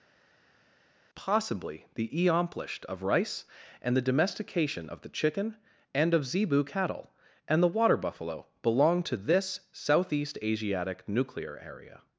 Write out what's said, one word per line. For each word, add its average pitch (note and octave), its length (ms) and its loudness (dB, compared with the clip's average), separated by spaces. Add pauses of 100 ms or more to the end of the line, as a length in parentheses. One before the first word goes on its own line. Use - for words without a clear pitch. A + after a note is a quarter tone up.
(1120)
Possibly F2+ 800 -2
the A2+ 140 -2
eomplished E3+ 760 0
of F#2 160 -6
rice B2 420 0 (360)
and B2 160 0
the C3 60 2
domestication C#3+ 840 -2
of - 140 -12
the - 80 -16
chicken G3+ 500 -2 (360)
and D#3+ 200 2
of D3 120 2
zebu D3 380 2
cattle E3 460 -4 (380)
and D#3+ 160 4
the F3 40 6
water G3+ 280 4
buffalo E2 500 -4 (160)
belong D3 420 4
to - 120 -2
this D3 460 0 (100)
southeast D3 720 0
Asiatic G2+ 680 -2
nuclear F#2 500 -2
area. - 440 -16 (160)